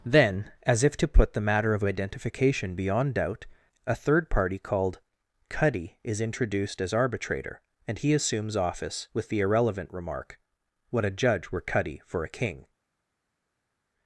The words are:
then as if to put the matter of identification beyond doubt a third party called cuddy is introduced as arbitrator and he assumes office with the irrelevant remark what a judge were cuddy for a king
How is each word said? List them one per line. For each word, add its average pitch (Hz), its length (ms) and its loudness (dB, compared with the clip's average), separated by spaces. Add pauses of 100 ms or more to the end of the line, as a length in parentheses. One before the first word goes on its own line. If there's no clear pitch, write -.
then 113 460 4 (120)
as 120 200 4
if 147 140 2
to - 100 2
put - 260 6
the 113 80 -2
matter 107 320 2
of 101 100 0
identification 98 920 -2
beyond 104 400 0
doubt 95 320 -4 (400)
a 117 100 0
third 156 340 2
party 95 280 2
called 95 420 -2 (500)
cuddy 120 540 -2
is 110 180 -4
introduced 101 580 -4
as 92 140 -2
arbitrator 110 680 -4 (260)
and 113 120 -6
he 147 160 2
assumes 107 420 -2
office 87 580 -4
with - 160 -4
the 107 100 0
irrelevant 101 520 0
remark 85 480 -10 (520)
what 113 140 0
a 101 60 0
judge 101 400 0
were 90 100 -4
cuddy 82 440 -4
for 87 180 -4
a - 60 -8
king 82 380 -8 (1400)